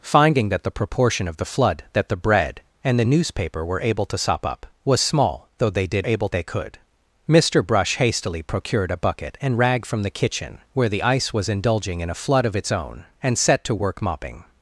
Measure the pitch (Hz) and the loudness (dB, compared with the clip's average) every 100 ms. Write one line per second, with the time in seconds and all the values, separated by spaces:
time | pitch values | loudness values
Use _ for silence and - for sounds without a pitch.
0 | - 151 156 139 104 95 95 - 104 - | 4 6 6 4 2 0 -2 -4 -4 2
1 | 123 - 90 78 - - 117 82 - 110 | 0 2 -4 -4 -4 2 2 0 -2 -2
2 | - 95 107 104 76 - _ _ 135 123 | -2 -2 2 2 2 -6 _ _ 0 2
3 | 113 156 170 - 82 80 82 92 117 107 | 4 2 0 -4 -4 -4 -4 -2 -2 -2
4 | 101 - - 80 - - - _ - 123 | -2 -2 -2 -2 -4 -8 -14 _ 0 2
5 | - 151 113 62 _ _ 113 95 92 104 | 2 2 0 -2 _ _ -2 0 0 -2
6 | 120 107 104 92 - 107 - - _ _ | 0 0 0 -4 -4 -6 -8 -14 _ _
7 | _ _ - 160 - 160 98 107 90 - | _ _ 4 4 6 0 2 2 2 0
8 | 123 - 101 82 - 101 - 117 92 104 | 0 0 -4 -6 -4 -6 -2 -2 -2 -2
9 | 101 - 69 - 139 117 123 123 - 110 | -2 -2 -10 -6 -2 2 2 0 -2 -4
10 | 101 - 123 - 65 - _ 135 117 101 | -4 -2 -2 -2 -10 -14 _ -2 0 0
11 | 117 131 - 110 95 101 117 110 98 87 | 0 0 0 -2 -2 0 0 0 -2 -6
12 | 85 82 - 135 120 98 - 98 67 58 | -6 -6 0 2 2 -2 -2 -4 -4 -14
13 | - _ 135 117 - 139 - 104 98 - | -20 _ -2 0 2 2 0 -2 -2 -2
14 | 98 78 - 58 - _ | -4 -4 -10 -14 -20 _